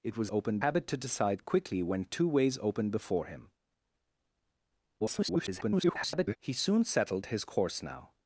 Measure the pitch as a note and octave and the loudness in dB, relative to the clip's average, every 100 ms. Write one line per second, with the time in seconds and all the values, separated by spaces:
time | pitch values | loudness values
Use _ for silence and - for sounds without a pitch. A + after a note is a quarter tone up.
0 | A2+ A2+ G#2+ G#2 A2+ G#2 C#3+ E3 - C3+ | -6 -4 0 0 0 0 2 0 -2 -6
1 | B2+ - G2+ G2 - - - F#2 F2 F#2+ | -4 0 2 0 0 0 0 -2 0 0
2 | F#2+ - E3+ C#3+ C3+ C3 G#2+ G#2 G#2+ G#2 | -2 0 2 4 2 2 -2 0 -2 -2
3 | - F#2 D#2 C#2+ A1+ _ _ _ _ _ | 0 -2 -2 -12 -16 _ _ _ _ _
4 | _ _ _ _ _ _ _ _ _ _ | _ _ _ _ _ _ _ _ _ _
5 | G#2+ - - - - F#2 A2+ G2 E3+ - | -4 0 0 0 -2 -4 0 2 2 0
6 | - - F3+ - - B2+ - G#3+ A#3 - | -2 -2 -2 -4 -6 -2 2 2 4 2
7 | G#2 G2 - A2 - - F2+ - D2+ C3 | 2 -2 -2 -4 -2 0 0 -2 -10 -10
8 | B2 _ | -16 _